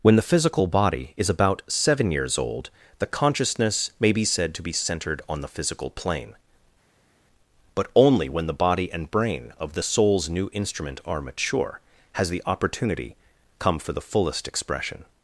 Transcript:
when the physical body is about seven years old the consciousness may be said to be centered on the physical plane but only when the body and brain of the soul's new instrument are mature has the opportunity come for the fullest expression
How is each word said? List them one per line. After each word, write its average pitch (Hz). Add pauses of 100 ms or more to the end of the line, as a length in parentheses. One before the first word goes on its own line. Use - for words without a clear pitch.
when 110
the 110
physical 160
body 87
is 101
about 95
seven 135
years 67
old - (260)
the -
consciousness -
may 110
be 110
said 82
to 87
be 85
centered 80
on 76
the 71
physical -
plane 62 (1400)
but 98 (100)
only 120
when 80
the 76
body 90
and 85
brain 92
of 76
the 80
soul's 98
new 90
instrument 87
are 80
mature - (340)
has 95
the 87
opportunity 87 (440)
come 87
for -
the 71
fullest -
expression - (200)